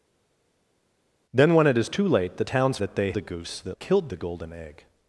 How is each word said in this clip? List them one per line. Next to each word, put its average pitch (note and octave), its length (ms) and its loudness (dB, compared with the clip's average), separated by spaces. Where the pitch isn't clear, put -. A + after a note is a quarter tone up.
Then, D3 220 6
when D#3 120 6
it C3 100 4
is A2+ 120 2
too G3+ 200 0
late, F#2+ 300 0
the A2 60 -2
towns C3 400 0
that G2 140 -4
they G2 180 0
the G#2 80 -4
goose E2+ 400 -12
that F#2 180 -10
killed F3+ 320 -2
the F2+ 60 -8
golden E2+ 360 -10
egg." D#2+ 320 -18